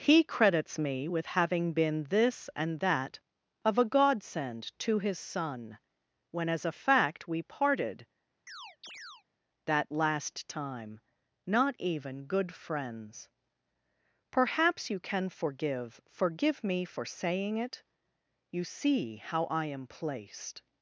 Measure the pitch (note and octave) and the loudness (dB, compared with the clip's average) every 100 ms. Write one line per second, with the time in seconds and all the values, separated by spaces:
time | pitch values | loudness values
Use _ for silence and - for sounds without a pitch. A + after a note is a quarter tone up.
0 | - D#4+ D#4 - G#3+ E3+ - - D3+ C3 | 8 8 6 4 6 6 0 -2 -2 -2
1 | D3 E3+ - F#3 E3+ F3 E3+ D#3+ D#3+ D#3 | -2 -2 0 0 2 2 2 2 2 2
2 | C#3+ G3+ A#3+ - - - D#3+ D#3 F#3+ C#3+ | 0 2 2 0 -12 -4 -4 0 2 2
3 | C3 - _ _ _ _ A3 G#3 A3+ C#4 | -2 -10 _ _ _ _ 2 4 4 6
4 | C#4 A#3 - E3 C3 A#2 - _ - G#3+ | 6 4 -2 -6 -4 -6 -10 _ 0 2
5 | G3+ F3+ - F#3 D#3+ B2+ A2 G#2+ _ _ | 0 -4 -6 -4 -4 -4 -10 -16 _ _
6 | _ _ _ E3+ E3 E3 E3+ - - C4 | _ _ _ -2 0 0 -2 -2 4 4
7 | D3+ - - E3 - - C#4+ B3 A#2 G2 | 4 -2 -4 -4 -6 0 2 2 0 -4
8 | A#2+ _ _ _ - C6+ A5+ D#5 - - | -16 _ _ _ -20 -18 -18 _ -20 -18
9 | - A5 _ _ _ _ - D3+ - D3+ | -18 -20 _ _ _ _ 0 0 0 0
10 | D#3 D3+ - - - D#3 C#3 B2+ G#2+ A2 | 0 0 -4 -10 -10 -8 -8 -8 -10 -14
11 | _ _ _ _ - G#3+ C#4 C4+ F3+ D#3 | _ _ _ _ 0 2 2 0 -2 -2
12 | C3+ C3+ C#3 F#3+ F#3 - - D3+ C3 A2+ | -4 -10 -2 0 0 -6 -6 -4 -4 -6
13 | G#2+ - - _ _ _ _ _ _ _ | -12 -16 -20 _ _ _ _ _ _ _
14 | _ _ _ - B3+ - E4 F4 - G3 | _ _ _ 0 0 2 2 0 -6 -6
15 | - G3 F#3 - D#3 C3+ D3+ B2+ A#2+ - | -2 -2 -2 -2 -4 -2 -2 -2 -6 -12
16 | _ - F3+ D#3+ D4 - G3+ F3+ F3+ - | _ -2 0 2 0 2 -2 -2 -2 -6
17 | - - F3+ F#3 G3+ A3 B3 - _ _ | -8 -4 -2 -2 -2 -2 -4 -8 _ _
18 | _ _ _ _ _ F3 F3 - C#4+ C4+ | _ _ _ _ _ -6 -6 0 2 2
19 | A#2 G#2 - E3 E3 D#3+ D#3 C#3 B2+ - | 0 -8 -4 -2 0 0 -2 -6 -10 -6
20 | D#3+ B2+ G2+ - - - _ _ | -6 -6 -10 -14 -14 -14 _ _